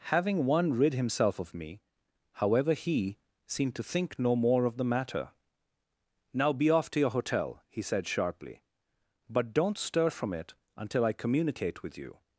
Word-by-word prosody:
Having 175 -1 +2
one 155 +4 +3
rid 140 +5 +4
himself 115 -6 +1
of 85 -3 -8
me 85 +4 -11 0.5
However, 135 +7 +3
he, 105 - -2 0.3
seemed 135 -4 -2
to 115 - -5
think 175 +2 -3
no 120 -1 +3
more 125 +1 +4
of 120 -1 -2
the 130 - -1
matter." 125 +1 -2 1.0
Now 140 +3 +3
be 145 +3 +3
off 160 0 +4
to - - 0
your 140 -4 +3
hotel," 125 -1 -2
he - - -7
said - - -2
sharply," - - -4 0.6
but 115 -1 -1
don't 190 - +2
stir 165 0 +2
from 110 -9 -5
it 80 -1 -8 0.2
until 115 +3 -1
I 110 - +3
communicate 135 +6 -1
with - - -10
you. - - -13
130 Hz, 170 wpm, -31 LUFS, 115-155 Hz, 1.0 s, rid